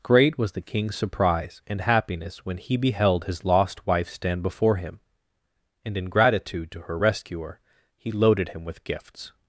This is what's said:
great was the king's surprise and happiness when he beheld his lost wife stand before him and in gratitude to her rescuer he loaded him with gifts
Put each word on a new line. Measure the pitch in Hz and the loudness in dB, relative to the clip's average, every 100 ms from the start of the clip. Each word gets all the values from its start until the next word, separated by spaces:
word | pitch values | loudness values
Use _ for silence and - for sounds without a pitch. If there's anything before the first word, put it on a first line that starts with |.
great | - 123 143 160 | 6 6 6 2
was | 107 | -4
the | - | -4
king's | - 107 107 | -6 -6 -4
surprise | - 104 - 92 85 - - - | -4 -6 2 2 2 -4 -16 -10
and | 101 | -4
happiness | 104 113 - 85 82 - | 2 0 0 -8 -10 -12
when | - 90 | -8 -8
he | - | -4
beheld | 123 131 104 104 90 | -2 -2 2 2 2
his | - 87 | -2 -4
lost | 95 90 95 - | 2 2 2 -4
wife | - 87 87 | -2 -2 -2
stand | - 90 90 | -4 -4 -2
before | 87 - 110 95 | -4 0 0 0
him | 85 - _ _ _ _ _ _ _ _ | -4 -12 _ _ _ _ _ _ _ _
and | 110 | -6
in | 98 92 | -6 -2
gratitude | 95 123 104 - 90 80 | 4 4 2 -4 -10 -10
to | 87 | -12
her | - 85 | -8 0
rescuer | 107 104 - 87 78 - _ _ _ _ | 0 0 -10 -10 -10 -14 _ _ _ _
he | 117 | -8
loaded | 107 110 101 90 | 2 4 4 0
him | 90 | -6
with | 85 - | -12 -12
gifts | - - - - - _ | -10 -10 -10 -20 -20 _